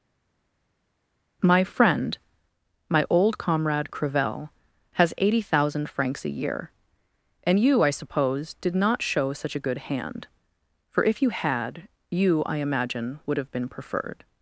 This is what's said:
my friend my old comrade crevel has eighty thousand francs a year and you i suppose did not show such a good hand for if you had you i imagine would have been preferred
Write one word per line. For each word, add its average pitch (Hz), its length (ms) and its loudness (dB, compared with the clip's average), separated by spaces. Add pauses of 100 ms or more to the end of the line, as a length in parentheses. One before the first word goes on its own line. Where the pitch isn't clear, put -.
(1400)
my 180 220 6
friend 147 540 2 (720)
my 156 180 4
old 196 300 2
comrade 156 520 -2
crevel 139 600 -2 (440)
has 170 240 4
eighty 214 220 2
thousand 147 480 0
francs 131 360 -4
a 147 60 -2
year 143 420 -6 (720)
and 185 160 4
you 247 240 4
i 143 80 4
suppose 143 640 -2
did 175 200 -4
not 202 280 0
show 139 320 0
such - 200 -8
a 143 60 -4
good 131 180 -4
hand - 480 -6 (640)
for - 140 0
if - 180 2
you 262 80 2
had 135 560 -4 (240)
you 180 320 2
i - 140 -2
imagine 131 680 -4
would 143 120 -2
have 135 140 -8
been 123 160 -4
preferred - 560 -6 (180)